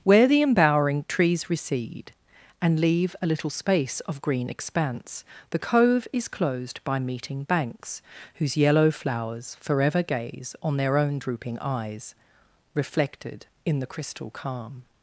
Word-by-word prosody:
Where 205 +5 +9
the 290 +3 +6
embowering 150 - +4
trees 175 -2 +2
recede, 140 -8 -4 0.5
and 165 -2 +3
leave 170 +3 +2
A 180 - 0
little 160 -1 -1
space 150 -6 0
of 155 -4 -7
green 130 -4 -2
expanse, 140 -8 -4 0.3
the 165 - -1
cove 240 +4 +4
Is 245 -2 -2
closed 125 -3 -3
by 135 -1 -1
meeting 130 +2 -6
banks, 150 -6 -2 0.3
whose 145 -5 -1
yellow 155 +1 +6
flowers 115 -5 -6
Forever 145 +4 +2
gaze 125 -5 -5
on 155 -3 -1
their 135 +1 +2
own 145 -1 +1
drooping 120 -2 -6
eyes, 110 -6 -6 0.6
Reflected 145 0 -3 0.2
in 150 -5 0
the 130 - -5
crystal 140 -7 -9
calm. 125 0 -9
145 Hz, 140 wpm, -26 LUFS, 130-165 Hz, 0.6 s, Where